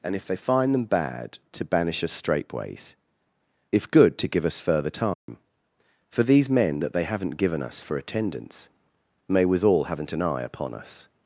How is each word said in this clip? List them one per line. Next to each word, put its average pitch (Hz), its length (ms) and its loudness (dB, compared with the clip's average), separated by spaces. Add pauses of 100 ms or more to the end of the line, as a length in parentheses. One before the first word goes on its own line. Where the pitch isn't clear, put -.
And 92 120 -6
if 95 100 -8
they 95 100 -4
find 131 380 0
them 127 120 0
bad, 67 520 -4 (160)
to - 120 -6
banish 85 380 0
us 82 80 -4
straightways; 55 840 -6 (760)
if - 180 0
good, 127 280 6
to - 100 -2
give 80 180 -2
us 82 140 0
further 76 300 0
time. 90 480 -6 (720)
For - 140 0
these 135 260 6
men 98 300 2
that 73 140 -4
they 87 100 0
haven't 92 340 -4
given 82 240 0
us 64 200 -6
for 78 160 -6
attendance, 73 720 -6 (580)
may 95 180 4
withal 90 400 4
haven't 76 260 -6
an 80 100 -2
eye 76 200 -2
upon 60 320 -8
us. - 340 -14 (180)